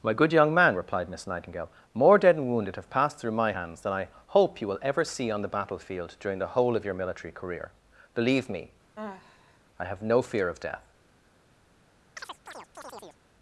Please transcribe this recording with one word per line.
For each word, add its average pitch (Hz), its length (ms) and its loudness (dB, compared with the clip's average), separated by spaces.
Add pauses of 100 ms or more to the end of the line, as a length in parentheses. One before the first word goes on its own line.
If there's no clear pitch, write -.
"My 110 100 2
good 151 200 4
young 156 220 6
man," 160 240 6
replied 90 320 -4
Miss 87 180 -12
Nightingale, 87 400 -8 (260)
"more 165 240 8
dead 180 180 6
and 139 120 -4
wounded 104 300 -2
have 98 100 -14
passed 143 300 0
through 117 140 -4
my 110 200 0
hands 87 320 -6
than 101 120 -2
I 95 160 -4 (180)
hope 190 340 4
you 110 60 -4
will 98 160 -4
ever 139 200 0
see 123 280 -4
on 104 100 -4
the 101 80 -6
battlefield 92 720 -8
during 98 180 -6
the 92 160 -6
whole 123 240 2
of 95 80 -2
your 98 100 -4
military 90 360 -8
career; 87 400 -10 (420)
believe 123 340 0
me, 92 240 -10 (1080)
I 90 40 -6
have 95 160 -8
no 113 200 4
fear 107 260 -2
of 85 140 -6
death." - 260 -10 (2500)